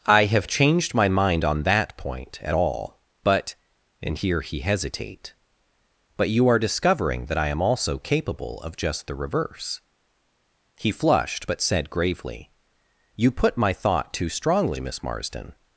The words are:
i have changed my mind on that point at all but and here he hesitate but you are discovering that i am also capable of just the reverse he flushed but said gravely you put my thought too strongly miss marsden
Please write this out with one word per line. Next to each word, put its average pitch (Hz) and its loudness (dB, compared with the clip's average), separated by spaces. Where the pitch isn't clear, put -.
i 107 8
have 101 2
changed 156 2
my 110 4
mind 95 4
on 76 2
that 98 0
point 64 -10
at 85 -2
all 65 -2
but 98 0
and 78 -4
here 85 0
he - -8
hesitate 101 -4
but 92 2
you 120 4
are 117 4
discovering 98 0
that 76 -2
i 76 0
am 76 -2
also 95 0
capable - -4
of 82 -8
just - -4
the 71 -6
reverse - -6
he 107 0
flushed 123 0
but - -4
said 80 -2
gravely 82 -4
you 135 4
put 214 0
my 101 2
thought 90 0
too 85 -4
strongly 156 0
miss 65 -8
marsden 57 -8